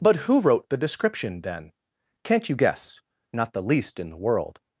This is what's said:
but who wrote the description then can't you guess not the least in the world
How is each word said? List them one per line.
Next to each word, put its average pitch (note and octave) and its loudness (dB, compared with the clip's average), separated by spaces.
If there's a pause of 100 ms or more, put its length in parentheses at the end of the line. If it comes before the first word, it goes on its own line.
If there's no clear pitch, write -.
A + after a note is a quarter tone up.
but G#3+ 6
who B3 2
wrote C3+ 2
the C#3 -2
description B2+ -4
then E2+ -10 (500)
can't A3+ 0
you C#3 0
guess - 0 (300)
not A#2 -4
the G2 -4
least A#2+ -2
in E2+ -8
the D#2+ -14
world G2+ -2 (200)